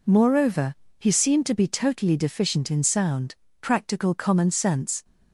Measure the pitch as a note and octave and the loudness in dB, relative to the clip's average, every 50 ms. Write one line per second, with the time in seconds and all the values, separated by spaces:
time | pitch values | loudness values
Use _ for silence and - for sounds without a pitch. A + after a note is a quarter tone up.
0 | _ - F#3+ G#3 A3+ A#3+ C4+ C#4+ C#4+ B3+ F#3 D3+ C#3 C3+ C#3 _ - - - _ | _ 4 4 4 4 4 4 2 2 2 0 -2 -4 -4 -6 _ -20 -20 -20 _
1 | - A3 F3+ - - C#4 C#4+ D4+ C4 - A#3 - G3 F3 - - A#3+ C#4 C4 - | 0 0 2 2 2 2 2 2 2 0 0 0 0 0 0 -2 -2 -2 -2 0
2 | G#3 F3+ D#3+ D3 D#3+ C#3+ - - E3+ - - D#3 C3+ - D3+ D3 C#3+ - - G#3 | 0 0 2 0 0 -4 -2 -2 -4 -2 0 -2 -2 -2 -2 -2 0 0 0 0
3 | F#3+ E3+ C#3 C3 C3 B2+ - _ _ _ _ _ - - B3 G#3 - - G#3 F#3 | 0 0 -2 -4 -4 -8 -10 _ _ _ _ _ -2 -2 -2 -2 0 -4 -6 -2
4 | - F#3 F3 - - G3+ G3 F3+ F3 F3+ - - - G3+ D#3 C3+ - - - - | -2 -2 -2 0 0 2 2 2 2 2 0 0 -2 -2 -2 -2 -4 -6 -8 -10
5 | _ _ _ _ _ _ | _ _ _ _ _ _